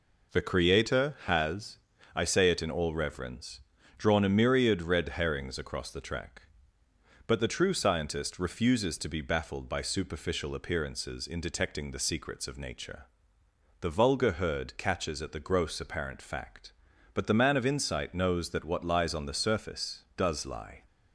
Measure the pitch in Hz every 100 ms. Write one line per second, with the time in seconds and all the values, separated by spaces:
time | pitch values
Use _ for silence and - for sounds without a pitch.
0 | _ _ _ 90 - 92 87 98 113 131
1 | 143 143 - 85 78 95 - - _ _
2 | - - 90 107 90 82 80 73 85 80
3 | 73 - 64 64 - - - _ - -
4 | 107 104 98 101 120 131 120 95 82 87
5 | 78 - 85 71 67 65 69 69 - 71
6 | - 58 50 - - - _ _ _ _
7 | _ _ - 113 113 - 185 180 104 85
8 | 73 73 69 - 90 - 117 123 95 78
9 | - 80 67 82 - 71 64 71 69 98
10 | 90 80 - 82 73 69 - 85 73 62
11 | - 62 65 85 80 - 95 - 71 67
12 | - 82 - - - 67 67 58 - -
13 | - _ _ _ _ _ _ _ 87 80
14 | 123 135 123 82 90 71 65 - 101 87
15 | - 71 76 80 - 92 80 - 82 -
16 | 69 64 - - - - - _ _ _
17 | _ - 98 110 131 143 120 143 - 76
18 | 71 90 92 87 82 82 76 85 85 85
19 | 85 80 71 - 107 110 - - - -
20 | _ - 92 76 67 58 52 50 _ _
21 | _